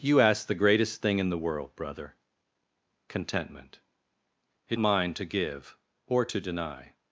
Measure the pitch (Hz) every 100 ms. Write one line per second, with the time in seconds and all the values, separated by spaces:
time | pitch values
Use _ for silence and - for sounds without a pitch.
0 | 139 147 110 107 - 95 101 107 110 -
1 | 104 98 92 85 82 76 69 - 78 71
2 | 73 _ _ _ _ _ _ _ _ _
3 | _ 98 85 95 73 71 67 - _ _
4 | _ _ _ _ _ _ _ 113 107 98
5 | 90 82 87 98 82 71 - - _ _
6 | _ 123 120 101 90 85 80 67 67 _
7 | _